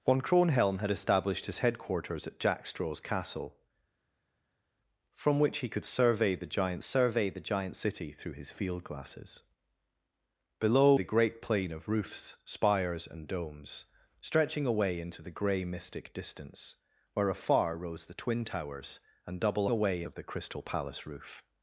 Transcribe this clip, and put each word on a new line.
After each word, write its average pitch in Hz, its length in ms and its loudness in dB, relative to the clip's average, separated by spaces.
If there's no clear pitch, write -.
Von 131 160 6
Kronhelm 131 600 4
had 101 100 -2
established 98 560 2
his - 140 -2
headquarters 90 640 -2
at - 140 -10
Jack 95 260 2
Straw's 80 340 -2
Castle, 80 580 -4
from 147 280 2
which 147 200 2
he 117 100 -4
could - 180 -4
survey 110 480 4
the 85 180 -6
giant 92 320 0
survey 117 460 2
the - 180 -8
giant 95 300 -2
city 92 340 -2
through 78 220 -10
his 73 180 -8
field 90 340 -4
glasses. - 600 -10
Below 135 380 8
the 95 160 2
great 113 320 4
plain 95 300 2
of 80 160 -8
roofs, - 560 -2
spires, 92 640 2
and 78 180 -10
domes, 78 600 -6
stretching 156 460 0
away 101 340 2
into 85 220 -6
the 87 100 -10
grey 98 320 0
mystic 87 480 -6
distance, - 640 -8
where 101 160 2
afar 95 480 2
rose 82 280 -6
the - 80 -16
twin 117 300 -2
towers 73 560 -6
and 90 140 -6
double 104 300 2
away 101 360 0
of 76 80 -8
the 82 100 -10
Crystal - 380 -6
Palace 71 460 -6
roof. - 360 -12